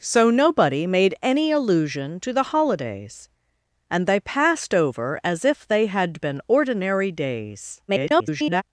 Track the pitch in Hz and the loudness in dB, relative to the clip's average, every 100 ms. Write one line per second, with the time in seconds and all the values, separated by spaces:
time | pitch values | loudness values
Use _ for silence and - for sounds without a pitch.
0 | - 240 233 240 311 320 156 135 175 185 | 2 4 4 6 4 4 2 2 0 4
1 | 190 - 254 269 311 302 240 170 151 143 | 2 2 -2 0 0 0 2 2 2 -4
2 | 139 175 254 254 269 311 311 175 123 98 | -8 -8 -4 -2 0 0 0 -2 -4 -8
3 | 104 - - _ _ _ _ _ _ 175 | -14 -20 -20 _ _ _ _ _ _ -2
4 | 180 196 - 277 311 320 - 190 151 117 | 2 0 0 0 2 0 0 0 0 -2
5 | 120 151 175 170 269 294 - 214 220 196 | -6 -4 -4 0 0 -2 -2 0 2 0
6 | 180 151 151 143 - 262 269 214 190 196 | -2 -4 -6 -6 2 2 2 -2 -2 -2
7 | 196 160 139 117 107 101 - - - 196 | -2 -4 -6 -6 -8 -14 -16 -18 -4 -2
8 | - 311 - 147 302 175 - | 2 0 0 -4 -2 -2 -2